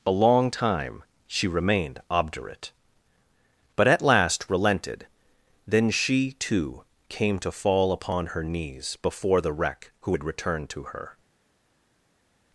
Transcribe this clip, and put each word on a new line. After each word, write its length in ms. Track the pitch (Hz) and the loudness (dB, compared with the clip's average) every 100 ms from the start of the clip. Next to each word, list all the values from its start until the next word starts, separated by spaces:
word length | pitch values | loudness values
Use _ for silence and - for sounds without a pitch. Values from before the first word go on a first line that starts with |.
A 80 | - | 0
long 380 | 95 113 123 127 | 4 6 6 2
time 540 | - 117 87 65 52 _ _ _ | 0 -2 -2 -4 -12 _ _ _
she 220 | - 98 | -4 0
remained 500 | 85 90 104 76 - _ | 0 2 0 -2 -10 _
obdurate, 640 | 87 80 67 52 - - _ _ _ _ _ _ _ _ _ _ | -2 -2 -6 -12 -14 -18 _ _ _ _ _ _ _ _ _ _
but 140 | - 113 | 2 4
at 120 | 170 | 6
last 480 | 147 113 85 - - | 6 6 4 -2 -2
relented. 580 | 92 104 95 67 55 - _ _ _ _ _ - | 2 2 0 -4 -12 -14 _ _ _ _ _ 0
Then 240 | 107 113 | 2 2
she, 420 | - - 131 131 - | 0 0 0 -2 -6
too, 460 | - 104 71 62 _ _ _ | -2 -2 -2 -8 _ _ _
came 280 | - 107 98 | -2 -2 0
to 100 | 90 | -4
fall 400 | - 104 95 95 | -2 0 2 2
upon 360 | 90 - 90 85 | 0 -2 -4 -4
her 160 | 85 | -6
knees 540 | 80 85 76 65 - - | -4 -4 -6 -8 -12 -4
before 380 | 92 - 98 92 | -4 -2 2 2
the 120 | 82 | 2
wreck 380 | 76 80 - - _ | -2 -2 -4 -20 _
who 120 | - | -2
had 100 | 87 | -2
returned 460 | 76 - 92 80 71 | -2 -6 -4 -4 -6
to 140 | - | -10
her. 320 | - - - - _ _ _ _ _ _ _ _ _ _ _ _ _ | -10 -12 -14 -18 _ _ _ _ _ _ _ _ _ _ _ _ _